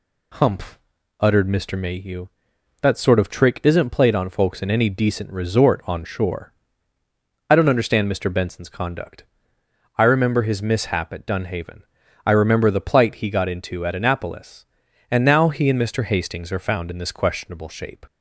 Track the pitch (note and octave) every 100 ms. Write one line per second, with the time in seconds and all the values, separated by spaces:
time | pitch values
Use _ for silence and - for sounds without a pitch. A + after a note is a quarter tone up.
0 | _ _ _ - A#2+ F#2+ - - _ _
1 | _ _ G#2+ G2+ G2 G2 - F#2+ F#2 F#2
2 | F#2+ F2+ F2+ _ _ _ _ _ C#3+ B2+
3 | - A2+ G2 - B2+ - D3 E3 B2 -
4 | B2+ G2+ F#2 - F#2+ - F#2+ A2+ A2+ F#2+
5 | G#2+ - F#2+ F#2+ F2+ G#2 C3+ G2+ - E2+
6 | E2+ - G2+ - - _ _ _ _ _
7 | _ _ _ _ _ D#3 D#3 B2 A2 A2
8 | G2+ F#2+ G2 F#2 F2+ - F2 - F2 F2
9 | - - _ _ _ _ _ _ _ -
10 | A2+ C3 B2 A#2+ A2 G2 G#2+ A2 - E2+
11 | E2 E2 - F#2+ F2+ F2+ E2 - _ _
12 | _ _ - G#2+ G#2+ A2+ A2 F#2+ - C3+
13 | A#2 - G#2 G2 F#2 F2+ - F2+ F2 F2+
14 | A#2 C3+ F2 E2 - - _ _ _ _
15 | _ B2 C3 D3+ E3 D3 C#3 B2+ A#2 -
16 | A2+ G2 - F2 F2 F#2 - F2+ E2+ F2
17 | F2 - F2+ - - E2 D#2 - - -
18 | - _